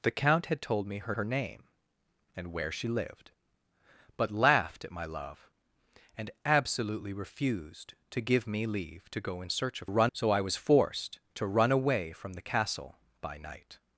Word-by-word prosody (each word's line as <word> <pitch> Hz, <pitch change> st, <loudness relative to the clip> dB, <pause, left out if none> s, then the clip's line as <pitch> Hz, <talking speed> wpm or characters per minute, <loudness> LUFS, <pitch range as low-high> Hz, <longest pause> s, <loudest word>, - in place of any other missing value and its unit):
The -, -, +3 dB
count 155 Hz, +4 st, +4 dB
had 160 Hz, -4 st, -2 dB
told 100 Hz, -1 st, -2 dB
me 100 Hz, 0 st, -6 dB
her 105 Hz, 0 st, -5 dB
her 105 Hz, 0 st, -1 dB
name, 130 Hz, +4 st, -4 dB, 0.7 s
and 90 Hz, -1 st, -9 dB
where 80 Hz, -2 st, -3 dB
she 115 Hz, -, -4 dB
lived, 115 Hz, 0 st, -5 dB, 0.9 s
but -, -, 0 dB
laughed -, -, +5 dB
at -, -, -10 dB
my 85 Hz, -1 st, -7 dB
love, 70 Hz, -3 st, -10 dB, 0.7 s
and 110 Hz, -2 st, -7 dB
absolutely 110 Hz, -8 st, +2 dB
refused 100 Hz, -, -5 dB, 0.2 s
to 125 Hz, -, -3 dB
give 125 Hz, 0 st, +2 dB
me 105 Hz, +2 st, -2 dB
leave 95 Hz, -5 st, -6 dB
to -, -, -5 dB
go 90 Hz, -2 st, -6 dB
in 90 Hz, -, -11 dB
search 130 Hz, +5 st, -1 dB
of 95 Hz, -, -9 dB
run, 110 Hz, +4 st, +4 dB
so 110 Hz, -3 st, +1 dB
I 100 Hz, 0 st, +4 dB
was 95 Hz, -2 st, 0 dB
forced -, -, +3 dB, 0.2 s
to -, -, -3 dB
run 110 Hz, +5 st, +4 dB
away 130 Hz, -, +2 dB
from 95 Hz, +1 st, -12 dB
the 85 Hz, -, -11 dB
castle 110 Hz, -3 st, -2 dB, 0.3 s
by 75 Hz, 0 st, -8 dB
night. 75 Hz, 0 st, -15 dB
105 Hz, 180 wpm, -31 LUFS, 90-120 Hz, 0.9 s, laughed